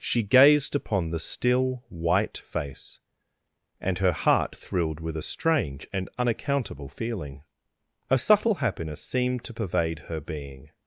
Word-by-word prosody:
She 120 Hz, -, +1 dB
gazed 140 Hz, +7 st, +6 dB
upon 95 Hz, -11 st, -1 dB
the 85 Hz, -, -2 dB
still, 125 Hz, +7 st, +1 dB
white 85 Hz, -1 st, 0 dB
face, 70 Hz, -2 st, -5 dB, 0.8 s
and 90 Hz, -1 st, -2 dB
her 95 Hz, -1 st, +4 dB
heart 80 Hz, -, +2 dB
thrilled 80 Hz, -3 st, -3 dB
with 80 Hz, 0 st, -5 dB
a 80 Hz, -, -3 dB
strange 80 Hz, -, -1 dB
and 95 Hz, -2 st, -3 dB
unaccountable 120 Hz, -, -1 dB
feeling; 75 Hz, -, -6 dB, 0.7 s
a 130 Hz, -, +4 dB
subtle 210 Hz, -, +4 dB
happiness 85 Hz, -, -3 dB
seemed 125 Hz, -1 st, -1 dB
to 120 Hz, -, -6 dB
pervade 85 Hz, -7 st, -1 dB
her 80 Hz, -1 st, -4 dB
being. 70 Hz, -3 st, -9 dB
95 Hz, 140 wpm, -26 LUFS, 80-125 Hz, 0.8 s, gazed